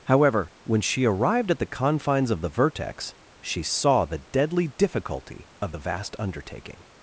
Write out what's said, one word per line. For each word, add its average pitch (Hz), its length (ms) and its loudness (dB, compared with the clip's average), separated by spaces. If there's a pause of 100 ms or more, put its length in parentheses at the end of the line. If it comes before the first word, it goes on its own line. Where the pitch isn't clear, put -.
However, 131 460 4 (120)
when 110 180 2
she 131 240 0
arrived 165 460 2
at 160 80 0
the - 60 0
confines 135 680 0
of 87 100 0
the 85 80 -4
vertex, - 640 -2 (240)
she - 240 -6
saw 123 420 2
the 78 140 -6
deadly 156 480 0
difficulty - 800 -4 (140)
of 87 120 -4
the 80 80 -10
vast 87 400 -6
undertaking. - 720 -10 (140)